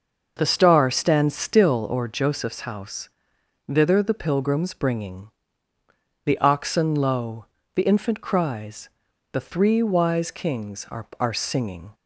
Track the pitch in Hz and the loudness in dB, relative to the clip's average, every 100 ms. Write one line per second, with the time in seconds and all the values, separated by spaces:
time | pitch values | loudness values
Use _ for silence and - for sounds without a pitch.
0 | _ _ _ - 151 - 180 160 131 - | _ _ _ -4 -2 4 6 6 4 0
1 | - 151 147 - - 220 185 120 110 127 | 2 2 2 -2 2 4 4 2 -2 -4
2 | 120 - 135 143 117 - - 104 95 - | -4 -2 -2 -2 -6 -8 -12 -12 -12 -14
3 | - _ _ _ _ _ - 143 151 196 | -14 _ _ _ _ _ -2 2 4 4
4 | 196 214 160 139 135 143 180 - 135 117 | 2 -2 0 -2 0 -2 -2 -2 -2 -2
5 | 101 92 104 _ _ _ _ _ _ _ | -6 -10 -16 _ _ _ _ _ _ _
6 | _ _ - - 143 143 - 175 160 147 | _ _ -2 2 2 2 -2 0 0 2
7 | 139 127 117 113 - _ _ - 190 208 | 0 0 -4 -10 -16 _ _ -2 2 2
8 | - 214 - 185 160 110 107 104 - _ | 0 -6 -2 0 0 -4 -10 -14 -20 _
9 | _ _ _ 135 - 175 202 226 226 180 | _ _ _ -6 -6 0 2 4 2 2
10 | 170 170 165 - 170 123 104 98 - 120 | 2 0 -4 -4 -4 -4 -6 -12 -12 -12
11 | - - 120 110 - 139 110 87 98 - | -12 -4 -2 -2 -4 -4 -4 -8 -16 -20